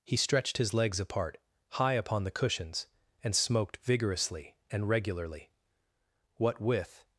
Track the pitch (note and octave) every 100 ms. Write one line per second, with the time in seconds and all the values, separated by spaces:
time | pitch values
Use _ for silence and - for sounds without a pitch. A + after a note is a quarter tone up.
0 | - A#2+ - C3+ - - A2 A2+ A2+ F#2+
1 | F#2+ G#2 E2 - _ _ _ - C3 B2+
2 | - G#2+ F#2+ - B2+ - E2 D#2+ - _
3 | _ _ A2 G2 - A#2 G#2 - - B2
4 | A2 F#2 - E2+ C#2+ _ _ G#2 G#2 A2+
5 | G2+ F2 E2 D2+ - _ _ _ _ _
6 | _ _ _ _ A#2 - A2 A#2 F2 -
7 | _